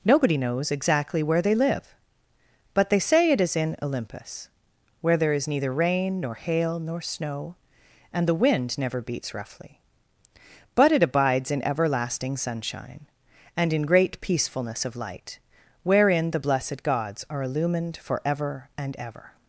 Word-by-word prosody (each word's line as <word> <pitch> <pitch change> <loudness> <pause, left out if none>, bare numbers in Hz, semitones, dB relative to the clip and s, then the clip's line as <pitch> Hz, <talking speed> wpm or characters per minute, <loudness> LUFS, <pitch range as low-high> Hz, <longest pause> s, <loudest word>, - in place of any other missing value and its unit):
Nobody 255 - +6
knows 130 +1 -2
exactly 145 +2 +1
where 160 +3 +2
they 205 +2 +3
live, 265 +5 0 0.8
but 195 0 +3
they 205 - +5
say 320 - +5
it 280 - +4
is 180 -3 +2
in 160 0 -1
Olympus, 130 -7 -7 0.5
where 170 0 +4
there 155 -2 +2
is 145 -2 0
neither 140 -3 -2
rain 180 +4 0
nor 120 -6 -5
hail 165 +4 -1
nor 165 +1 -6
snow, 155 +2 -6 0.6
and 175 -1 0
the 170 0 +3
wind 180 - +2
never 125 -2 -3
beats 120 +1 -8
roughly; - - -13 0.9
but 285 +6 +7
it 290 - +5
abides 130 0 +2
in 145 -2 -1
everlasting 135 -3 -1
sunshine, 125 +3 -6 0.5
and 170 -2 +2
in 155 - +1
great 180 +5 +3
peacefulness 130 -9 -1
of 125 -1 -6
light 110 -7 -10 0.4
wherein 185 -4 +5
the 160 - -1
blessed 140 -1 -2
gods 115 -7 -2
are 145 -2 -6
illumined 165 +5 -2
for - - -3
ever 145 -1 -3
and 135 -2 -6
ever. 120 -2 -12
150 Hz, 155 wpm, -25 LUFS, 130-170 Hz, 0.9 s, but